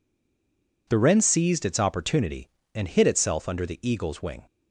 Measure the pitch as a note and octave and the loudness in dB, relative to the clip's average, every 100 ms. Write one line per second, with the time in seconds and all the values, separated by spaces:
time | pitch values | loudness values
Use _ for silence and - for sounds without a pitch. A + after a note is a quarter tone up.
0 | _ _ _ _ _ _ _ _ _ A2+ | _ _ _ _ _ _ _ _ _ 2
1 | B2+ G#3+ G#3+ E3 E3+ E3+ G2+ - G2 F#2 | 4 4 4 2 0 0 -2 0 0 -2
2 | - D#3+ F#2 C2+ - _ _ A2 F#2 - | -2 -2 -2 -6 -14 _ _ -8 -2 2
3 | F#3 G#2 G#2 D#2 - F2+ F2 E2+ B2 A2 | 4 2 -2 -2 -4 -6 -6 -4 -4 -4
4 | D#2+ D2 F2 C2 - _ _ | -4 -6 -10 -10 -18 _ _